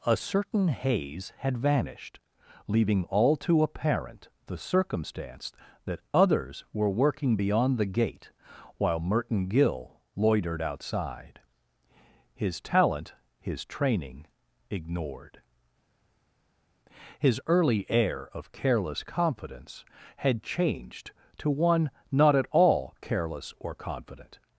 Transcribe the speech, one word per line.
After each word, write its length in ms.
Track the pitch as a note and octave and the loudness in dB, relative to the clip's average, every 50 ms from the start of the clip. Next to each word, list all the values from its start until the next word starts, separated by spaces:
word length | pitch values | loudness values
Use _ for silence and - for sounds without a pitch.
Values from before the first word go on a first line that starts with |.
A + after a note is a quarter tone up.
| - | 2
A 140 | A#2+ A2+ | 2 0
certain 520 | - - - - G3 G3+ _ - G#3 F#3+ F3 | 0 0 -2 -2 -2 -2 _ 0 2 2 2
haze 640 | B2+ - - C3+ B2 F2+ C#2+ C#2 D2 F2+ F#2+ - - | 0 0 0 0 0 0 -2 -4 -8 -8 -10 -10 -12
had 220 | - - C3+ B2+ A#2 | -4 -4 -2 -2 0
vanished, 600 | B2 C#3+ D3 C3+ F2+ C2+ - - - - - - _ _ _ _ _ - - - - | 0 2 2 2 0 -2 -6 -12 -16 -18 -18 -20 _ _ _ _ _ -20 -20 -16 -6
leaving 360 | - G2+ A2+ A2 G2 G#2 F#2+ F2 | 0 2 2 4 4 2 0 0
all 320 | - - G2+ A#2 C3+ D#3 | 0 0 2 4 2 2
too 260 | D3 - - E3+ D#3 | 0 2 2 4 4
apparent 680 | D#3 - _ - - D#3 B2+ - - A#2 A2+ - - - _ _ _ | 2 0 _ -2 0 0 0 0 -2 -6 -14 -18 -20 -20 _ _ _
the 100 | - F#2 | -8 -8
circumstance 960 | E2 - - - F#3 F#3 _ - F2+ D2+ - - - D2 B1+ B1 A#1 - - _ - - - _ _ _ | -8 -4 0 0 0 2 _ -4 -4 -4 -6 -8 -8 -8 -8 -10 -12 -14 -16 _ -16 -20 -20 _ _ _
that 140 | - F2+ - _ _ | -6 -6 -6 _ _
others 540 | - D#3 G3 F#3 E3 F#2 C2+ C2 C2+ - - _ - | 4 4 6 6 4 0 0 -4 -12 -14 -16 _ -2
were 160 | G#2 G#2+ G#2 | 0 0 0
working 480 | F#2+ G#2 C3+ D3+ - - C#3+ C3 A2+ | 2 2 2 2 0 0 0 2 2
beyond 420 | F#2+ G2+ G2 G#2 A2+ B2 C3 C3+ | 2 2 2 2 2 2 2 2
the 80 | A2 G#2+ | 0 0
gate 460 | G2 F#2+ A2+ A#2 - - - - - _ _ _ - - - - - - | 0 2 0 0 0 -2 -12 -20 -20 _ _ _ -20 -20 -20 -20 -20 -4
while 240 | _ G#2 F2+ E2+ E2 | _ 0 0 0 0
Merton 480 | E2 F2+ G2+ A#2 A#2 _ A#2 G2 F#2 F#2+ | 0 0 0 0 0 _ -2 -2 0 0
Gill 500 | G#2+ C3 C#3 G#2 C#2 B1+ B1+ - _ _ _ _ _ | 2 2 2 2 0 -4 -10 -14 _ _ _ _ _
loitered 460 | G2+ G#2+ A2 A2+ G#2+ F2 E2+ E2 D#2+ | 0 2 4 4 4 2 0 -2 -2
outside, 800 | D#2+ D2+ D2 - - - - G2 E2 C#2 B1 B1 C#2 C#2+ - - _ _ _ _ _ _ _ _ _ _ _ - - _ _ _ _ _ | -4 -4 -6 -8 -8 -6 -4 -4 -4 -4 -8 -10 -14 -18 -20 -20 _ _ _ _ _ _ _ _ _ _ _ -20 -20 _ _ _ _ _
his 280 | _ - G#2+ F#2+ F2 - | _ -4 -4 -4 -4 -6
talent, 540 | - - - F#3 F3 A#2 D#2 D2 D#2+ - - _ _ _ _ _ | -8 0 2 2 4 4 0 -4 -8 -12 -18 _ _ _ _ _
his 240 | _ F#2+ D#2+ C#2+ - | _ -6 -6 -6 -8
training, 640 | - - - C#3+ C3+ A#2 F2+ C#2+ C2 C2 C#2 D#2 _ _ _ _ _ _ _ _ _ | -14 -6 -2 0 0 0 0 -2 -8 -14 -16 -18 _ _ _ _ _ _ _ _ _
ignored. 680 | G#2 F#2 D#2 D#2+ F2 F2 D#2+ D2 C2+ B1 A1+ B1 - - _ _ _ _ _ _ _ _ _ _ _ _ _ _ _ _ _ _ _ _ _ _ _ _ _ _ _ _ _ _ - - - - - _ | -8 -8 -6 -4 -4 -4 -4 -6 -8 -10 -14 -20 -20 -20 _ _ _ _ _ _ _ _ _ _ _ _ _ _ _ _ _ _ _ _ _ _ _ _ _ _ _ _ _ _ -20 -20 -20 -20 -10 _
His 200 | - C#3 A2 A2+ - | 0 0 0 0 0
early 380 | - E3+ F3+ F3+ C#3 A2+ G#2 F#2 - | 0 2 2 4 4 2 0 0 2
air 380 | A2+ A#2 A2 F2+ D2 C2+ C2+ - | 2 2 2 2 -2 -6 -10 -10
of 200 | - E2 D2+ - | -12 -12 -12 -12
careless 500 | - - - C3+ B2 A2 F#2 D2+ D2 - | -14 -2 0 2 2 2 0 -2 -6 -8
confidence 840 | - - - - F3 E3 B2 - - - C2 C2+ C#2 - - - - _ - - - - - | -10 -8 -4 -2 -2 -2 -2 -4 -10 -12 -12 -14 -16 -18 -20 -20 -20 _ -20 -20 -20 -20 -16
had 260 | - - C#3 B2 G#2+ | -2 -2 0 0 0
changed 680 | - - - - F3+ D#3 G#2+ B2+ - - - - - - - _ _ _ _ | -4 -8 -2 0 0 0 -2 -4 -10 -14 -16 -18 -18 -20 -20 _ _ _ _
to 140 | - - D3+ | -4 -2 -2
one 400 | C#3+ C#3 E3 E3+ E3+ E3 D#3+ D3 _ _ _ _ | 0 2 2 2 4 2 2 0 _ _ _ _
not 240 | C3+ C3+ D3+ D3+ C#3 | 4 6 6 6 6
at 120 | C#3 B2+ - | 4 2 2
all 440 | - D#3+ F#3 E3+ G2+ C#2+ C2+ - - _ | 4 4 6 6 4 2 -2 -8 -14 _
careless 500 | - - A#2 F#2+ E2+ E2 D#2 C#2+ - - - _ | -6 -2 -2 -2 0 -2 -4 -8 -10 -12 -14 _
or 160 | - F2 D#2+ | -10 -10 -10
confident. 640 | - - F2 D2+ C2+ C2+ - D#2 C2+ - _ - _ _ _ _ | -8 -8 -8 -8 -8 -10 -14 -18 -18 -18 _ -20 _ _ _ _